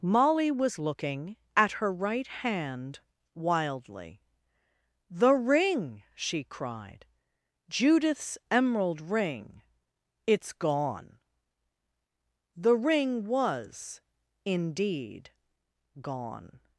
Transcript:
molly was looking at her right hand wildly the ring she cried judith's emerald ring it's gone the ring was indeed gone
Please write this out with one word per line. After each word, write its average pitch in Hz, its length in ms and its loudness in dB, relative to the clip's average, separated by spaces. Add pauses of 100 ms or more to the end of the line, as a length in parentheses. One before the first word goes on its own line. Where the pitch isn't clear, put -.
molly 294 460 4
was 262 300 -2
looking 151 580 -4 (180)
at 214 180 6
her 202 200 -2
right 208 320 -4
hand 139 760 -6 (340)
wildly 135 840 -4 (920)
the 233 220 6
ring 262 680 2 (140)
she - 280 -4
cried 113 640 -10 (640)
judith's 302 640 2 (140)
emerald 220 500 2
ring 156 600 -4 (640)
it's - 280 0
gone 143 680 -2 (1400)
the 226 220 4
ring 254 500 0
was 196 720 -2 (460)
indeed 165 880 -4 (680)
gone 120 600 -10 (180)